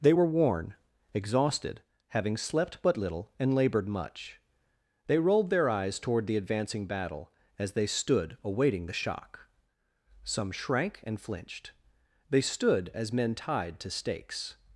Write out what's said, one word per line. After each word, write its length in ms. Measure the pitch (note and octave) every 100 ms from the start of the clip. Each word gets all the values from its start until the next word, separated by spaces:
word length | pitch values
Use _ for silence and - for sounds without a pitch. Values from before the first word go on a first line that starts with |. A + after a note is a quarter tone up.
They 120 | D3
were 140 | E3+ E3+
worn, 500 | D#3+ D3 E2+ F2+ - _ _ _
exhausted, 680 | G#2+ G2+ B2 D3 - - - _ _ _
having 300 | A2+ G#2 A2
slept 400 | - D#3 F3+ -
but 140 | F3+ A2+
little 360 | F#2+ E2 G#2 -
and 160 | C3
labored 340 | C3+ C3 G#2+ G2
much. 520 | G2 D#2+ - - - _ _ _ _ _ _ -
They 100 | D#3
rolled 320 | E3+ G#3+ F#3
their 180 | F#3 C#3
eyes 320 | G#2 G2 -
toward 260 | - A#2 G#2+
the 120 | G#2+
advancing 480 | F#2 A2 G#2 G#2+ F#2+
battle 460 | G2 F2+ D2 - _ _ -
as 160 | G2
they 120 | A2 G#2
stood 520 | - - B2 E2 -
awaiting 440 | G#2 G2 C#3 F#2+ E2+
the 80 |
shock. 540 | - - - - - - _ _ _ _ _ _ -
Some 280 | - - G2
shrank 500 | F2+ - B2+ F#3 -
and 180 | A2+ A2
flinched. 520 | - F2+ - - - _ _ _ _ _ _
They 120 | C3+
stood 500 | C3 - A#3+ A2+ F2+
as 200 | - A2
men 220 | B2 A#2
tied 440 | A2+ - C3+ E2+ E2+
to 120 | G2
stakes. 680 | - - E2+ - - - - -